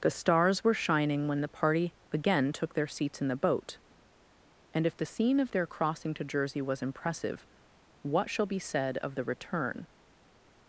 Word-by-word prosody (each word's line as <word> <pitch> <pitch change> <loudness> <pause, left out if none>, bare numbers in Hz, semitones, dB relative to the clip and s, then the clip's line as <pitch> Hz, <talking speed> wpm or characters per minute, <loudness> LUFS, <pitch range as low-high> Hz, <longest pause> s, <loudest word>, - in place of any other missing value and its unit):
The - - +4
stars 180 +2 +4
were 225 0 +6
shining 150 -6 +2
when 145 0 0
the 145 - -5
party 165 +2 +2 0.2
again 150 -2 +2
took 165 +1 -4
their 150 -1 0
seats 145 -1 -4
in 140 - +1
the 130 - 0
boat; 130 - 0 1.0
and 160 +1 +2
if 165 - -3
the 160 - -2
scene 240 - +2
of 260 -3 0
their 180 -3 +1
crossing 160 -1 -2
to 155 - -6
Jersey 140 0 -2
was 135 -1 -3
impressive, 145 +5 -4 0.6
what 165 +8 0
shall 215 - +1
be 195 -1 -3
said 135 -6 -1
of 135 - -6
the 130 -2 -3
return? - - -4
155 Hz, 180 wpm, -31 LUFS, 145-175 Hz, 1.0 s, were